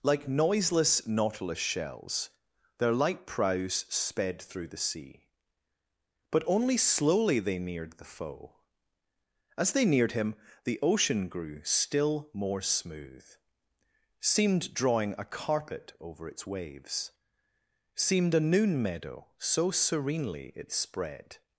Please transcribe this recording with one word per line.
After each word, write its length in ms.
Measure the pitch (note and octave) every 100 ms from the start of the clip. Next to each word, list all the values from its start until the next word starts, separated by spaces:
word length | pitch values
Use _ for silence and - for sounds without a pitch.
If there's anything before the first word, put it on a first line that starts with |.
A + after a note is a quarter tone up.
Like 240 | C3+ D3 C3+
noiseless 760 | C3+ E3 G#3+ F3+ E3+ D3+ -
nautilus 540 | A2+ A2 G#2+ - F#2 E2
shells, 720 | - F2+ D2+ B1 - - - _ _ _ _ _
their 140 | A#2+
light 340 | A#2+ D#3 F#3+ -
prows 580 | - G2 F#2 F#2 - -
sped 540 | - - - F#2+ F2
through 280 | - F#2 E2
the 140 | D#2+
sea; 460 | - E2 C2+ - _ _ _ _ _ _ _ _ _ _ _
but 120 | - -
only 280 | G3 B3
slowly 640 | B3+ - - D3 F#3+ A3 B2
they 220 | F#2+ F#2
neared 400 | F2+ E2+ D#2+ -
the 120 | D#2
foe. 500 | - D#2 C#2 - _ _ _ _ _ _ _ _ _ _ -
As 140 | F#3
they 120 | C4+
neared 280 | A3+ C#3 A2+
him, 240 | A#2 G#2+ - - -
the 160 | - A#2
ocean 460 | D#3 G#3 - A2 F2+
grew 360 | F2+ D#2+ D2+
still 680 | - - - C#3+ D3 D3+ D3
more 300 | G2+ G2 G2
smooth; 600 | - - F2 D2+ C#2 C2 - - _ _ _ _ _ _ _ _
seemed 540 | - - G#3 F#3 -
drawing 400 | - B2+ A#2 G#2 -
a 60 |
carpet 680 | G2+ - - D3+ - E2+ - -
over 280 | E2 D#2 D#2+
its 200 | - -
waves; 680 | G2 E2 C#2 C2+ - - _ _ _ _ _ _ _ _
seemed 400 | - - F#3 F3
a 60 | D#3+
noon 420 | D#3 F#3 G#3+ D3
meadow, 460 | G#2 E2 D2 B1+ - _
so 320 | - - F3
serenely 840 | F3 - D#3+ C3+ D#3+ B2+ D2+ C2 -
it 160 | -
spread. 680 | - - F#2+ E2 C#2+ - - _